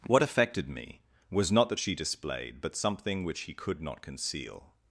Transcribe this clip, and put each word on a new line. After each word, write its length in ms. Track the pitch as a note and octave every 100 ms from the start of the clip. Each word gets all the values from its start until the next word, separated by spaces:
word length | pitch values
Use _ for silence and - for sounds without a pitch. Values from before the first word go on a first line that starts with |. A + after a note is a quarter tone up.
| -
What 160 | C3
affected 440 | C#3+ - A#2+ - C2+
me 340 | B1+ A#1 - _ _ _
was 220 | F#2 F2+
not 200 | A2 A#2
that 100 | G#2
she 180 | -
displayed 680 | D#2+ D#2 - D2+ B1+ B1 B1
but 140 | -
something 480 | - G#2 G2 G#2+ F#2+
which 180 | F2 D2+
he 120 | -
could 280 | D2 - D#2+
not 200 | D#2 -
conceal. 720 | - C2+ - D#2 A#1 G1+ - _ _